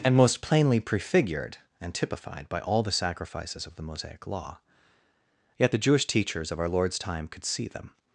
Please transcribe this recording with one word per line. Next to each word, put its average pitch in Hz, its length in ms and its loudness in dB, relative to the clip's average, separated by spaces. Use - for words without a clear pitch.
and 131 120 6
most 127 260 8
plainly 147 380 4
prefigured 87 760 0
and 87 140 -8
typified - 560 -6
by 87 100 -4
all 107 240 0
the 104 80 -2
sacrifices - 720 -6
of 80 100 -18
the - 60 -12
Mosaic 78 460 -10
law. 87 320 -8
Yet 127 160 4
the 113 60 0
Jewish 139 280 4
teachers 85 460 -2
of 80 80 -4
our 85 100 0
Lord's 90 300 0
time 80 300 -6
could - 160 -16
see - 240 -6
them. - 240 -14